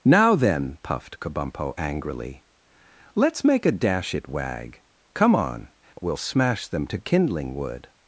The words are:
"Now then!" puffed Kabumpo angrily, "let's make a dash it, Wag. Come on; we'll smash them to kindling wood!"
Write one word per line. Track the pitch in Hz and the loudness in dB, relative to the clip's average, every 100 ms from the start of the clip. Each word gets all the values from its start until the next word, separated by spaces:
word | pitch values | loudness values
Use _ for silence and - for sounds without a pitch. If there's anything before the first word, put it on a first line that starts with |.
"Now | 127 185 226 | 6 6 6
then!" | 190 117 76 67 - | 4 4 2 -4 -8
puffed | - 64 - - | -6 -6 -6 -10
Kabumpo | 78 76 71 - 73 - | -8 -6 -6 -6 -8 -4
angrily, | 76 73 76 62 60 69 _ _ _ _ _ _ - | -6 -4 -6 -8 -10 -12 _ _ _ _ _ _ -8
"let's | - 294 - | 0 0 2
make | 277 269 | 2 4
a | 175 | 2
dash | 95 107 92 - | 2 0 0 -2
it, | - - | -6 -6
Wag. | 71 65 60 60 - _ _ _ | -6 -6 -8 -12 -18 _ _ _
Come | - 233 | 2 4
on; | 175 71 58 53 _ _ - | 4 0 -6 -12 _ _ -8
we'll | 87 73 | -6 -4
smash | - 135 127 110 - | -2 0 2 0 -4
them | 82 71 | -4 -4
to | 98 | -6
kindling | - 180 165 80 65 | 0 2 2 0 -4
wood!" | 67 67 62 - _ | -6 -6 -8 -14 _